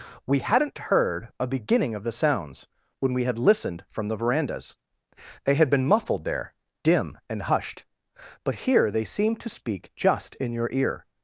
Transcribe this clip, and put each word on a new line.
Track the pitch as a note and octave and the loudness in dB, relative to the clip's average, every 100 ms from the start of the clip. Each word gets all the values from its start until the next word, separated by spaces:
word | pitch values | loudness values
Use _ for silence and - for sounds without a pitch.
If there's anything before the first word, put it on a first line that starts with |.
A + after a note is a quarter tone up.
| - - | -20 -14
We | - C#3 | -2 -2
hadn't | - B3 D4 - | 2 2 2 -6
heard | - F#3 G#2 F2 G#2+ _ | 0 2 2 -2 -8 _
a | |
beginning | B2+ C3 A2 A#3 C#3 | -4 -4 0 2 2
of | G#2+ | -2
the | A2 | -4
sounds | - D3+ A#2+ D2+ - - _ _ _ | 0 0 0 -4 -12 -18 _ _ _
when | C3 | 0
we | B2+ | 0
had | B2 A#2 | 0 4
listened | C#3 G#3 G2+ F2 - | 4 4 0 -6 -8
from | - G#2 | -6 -4
the | |
verandas. | G#2+ A#2 C#3 C#3 C#2 - - _ _ _ - - - | 0 0 0 -2 -6 -10 -18 _ _ _ -20 -20 -4
They | - | 0
had | C#3+ D3 | 4 4
been | C3 | 4
muffled | C3 A3 - G2 | 4 2 2 -4
there, | E2 C#2 A#1 _ _ _ | -2 -4 -6 _ _ _
dim | D#3 E3 E2 - _ | 2 2 0 -10 _
and | G#2+ | -8
hushed, | G2 C#3+ - - _ _ _ - - - - | 0 -2 -2 -14 _ _ _ -20 -20 -6 -6
but | A2+ | -4
here | - B3+ A2 | 2 4 4
they | A2 | 0
seemed | A2+ - G#3+ A3+ | -2 0 0 -2
to | - | -8
speak | - - F#2+ - - | -6 -4 -6 -8 0
just | F#3+ A#2+ - - | 0 0 -6 -6
in | B2 | -4
your | A#2 A#2 | -2 -2
ear. | C3+ A#2+ C#2 _ _ | 0 -2 -2 _ _